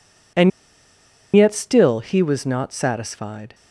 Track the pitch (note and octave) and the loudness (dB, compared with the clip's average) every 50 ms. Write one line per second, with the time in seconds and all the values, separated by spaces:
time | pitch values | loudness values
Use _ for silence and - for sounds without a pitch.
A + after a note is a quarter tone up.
0 | _ _ _ _ _ _ _ F3 F3 F#3 - _ _ _ _ _ _ _ _ _ | _ _ _ _ _ _ _ 2 2 2 2 _ _ _ _ _ _ _ _ _
1 | _ _ _ _ _ _ - G3+ G#3 G#3+ G#3 - - _ - B3 F#3 C3+ A2+ A2+ | _ _ _ _ _ _ 4 4 4 4 2 -6 -6 _ 2 4 4 4 2 -2
2 | A2+ - - F#3+ F3+ D3 C#3+ B2+ - C3+ B2+ B2+ C3+ - - - - B2+ A#2 A2 | -6 -2 -2 0 0 0 -2 -4 -4 -4 -4 -4 -6 -8 -8 -6 -4 -4 -4 -6
3 | A2+ - - _ A2+ G#2 G#2+ G#2+ G#2+ A2 - _ _ _ | -10 -14 -14 _ -14 -12 -12 -14 -16 -18 -20 _ _ _